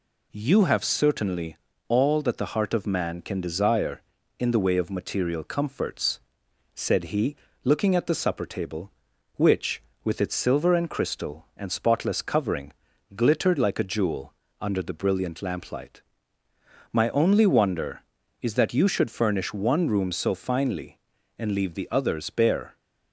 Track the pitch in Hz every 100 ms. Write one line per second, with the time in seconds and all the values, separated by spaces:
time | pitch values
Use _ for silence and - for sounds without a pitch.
0 | _ _ _ 107 113 202 170 110 - -
1 | 147 143 101 90 82 - _ _ _ 120
2 | 139 151 135 - 98 110 107 113 101 95
3 | 85 85 - 95 87 85 104 113 78 71
4 | _ _ _ _ 123 117 92 92 87 95
5 | - 101 87 82 - - 143 - - -
6 | - - _ _ _ _ _ - - 98
7 | 85 101 127 - _ _ 123 156 196 180
8 | - 160 101 - 85 - 80 80 98 _
9 | _ _ _ - 160 104 - - _ _
10 | 113 104 101 - 123 139 170 175 170 -
11 | 92 - 80 76 _ - 95 - 117 113
12 | 113 92 - 151 127 78 71 - _ _
13 | _ 98 120 156 185 156 107 - 98 110
14 | 90 71 67 _ _ _ 101 95 82 80
15 | 98 95 90 82 95 90 - 65 65 -
16 | _ _ _ _ _ _ _ - - 117
17 | 113 143 170 208 214 127 98 85 73 69
18 | _ _ _ _ 120 104 110 123 190 -
19 | 143 - 110 101 - 101 107 156 160 104
20 | 92 87 110 95 - 127 139 87 82 _
21 | _ _ _ - 110 101 98 87 90 127
22 | 127 80 - - 117 78 60 _ _ _
23 | _